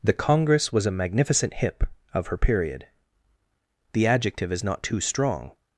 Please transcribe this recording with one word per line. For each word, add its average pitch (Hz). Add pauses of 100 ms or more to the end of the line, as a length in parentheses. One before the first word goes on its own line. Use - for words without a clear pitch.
The -
Congress 151
was 104
a 104
magnificent 95
hip - (300)
of 90
her 87
period. 82 (1040)
The 110
adjective 113
is 90
not 98
too 104
strong. 90 (260)